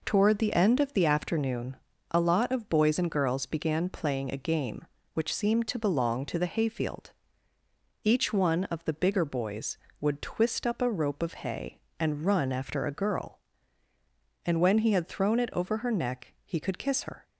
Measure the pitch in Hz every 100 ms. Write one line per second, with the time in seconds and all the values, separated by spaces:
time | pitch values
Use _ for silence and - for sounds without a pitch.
0 | - 190 202 208 220 - 202 254 285 -
1 | 160 147 - 160 135 120 123 135 _ _
2 | _ 170 170 180 240 247 214 156 151 151
3 | 175 151 135 135 - 156 160 156 180 -
4 | 151 135 135 135 - 160 127 - - _
5 | _ - 156 - 208 226 226 220 214 147
6 | 120 120 143 - 175 - 226 - 107 -
7 | - _ _ _ _ _ _ _ _ _
8 | 208 254 - 202 180 165 190 - - 147
9 | 185 196 151 127 110 104 - - _ _
10 | 151 147 - - 240 - 240 240 247 190
11 | 147 143 170 - 160 113 - - _ _
12 | 160 147 170 196 131 131 127 147 131 -
13 | 202 170 - - _ _ _ _ _ _
14 | _ _ _ _ - 165 180 214 220 202
15 | 180 - 202 220 151 - 185 220 247 214
16 | 127 127 - _ _ 156 - 180 277 262
17 | - - _